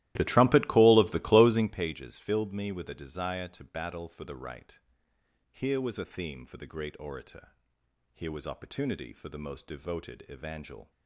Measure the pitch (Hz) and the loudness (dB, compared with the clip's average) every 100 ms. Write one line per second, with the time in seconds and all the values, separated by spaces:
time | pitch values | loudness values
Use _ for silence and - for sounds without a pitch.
0 | _ - - - 123 147 - 117 113 110 | _ -4 2 4 6 4 4 8 10 8
1 | 92 80 - 107 117 113 107 - 85 - | 6 -2 6 8 8 6 -2 -4 -6 -6
2 | 62 - - 107 104 98 101 90 82 69 | -14 -14 -4 -4 -4 -6 -6 -8 -10 -12
3 | 69 90 90 92 90 - - 80 85 85 | -10 -6 -6 -6 -8 -14 -12 -8 -8 -8
4 | 85 - 78 67 64 60 - - _ _ | -12 -12 -14 -10 -12 -14 -18 -20 _ _
5 | _ _ _ _ _ - 131 135 127 104 | _ _ _ _ _ -8 -4 -2 -4 -6
6 | 87 - 82 65 64 - 69 80 76 - | -10 -8 -8 -8 -14 -16 -12 -8 -8 -8
7 | 73 65 - - - _ _ _ _ _ | -10 -10 -12 -18 -20 _ _ _ _ _
8 | _ _ 82 76 76 69 - - 139 82 | _ _ -8 -6 -8 -10 -10 -6 -4 -4
9 | 62 55 76 73 73 69 - 73 87 85 | -10 -14 -14 -10 -10 -12 -12 -10 -6 -8
10 | - - - 67 78 78 73 55 - _ | -8 -16 -16 -12 -10 -10 -12 -16 -20 _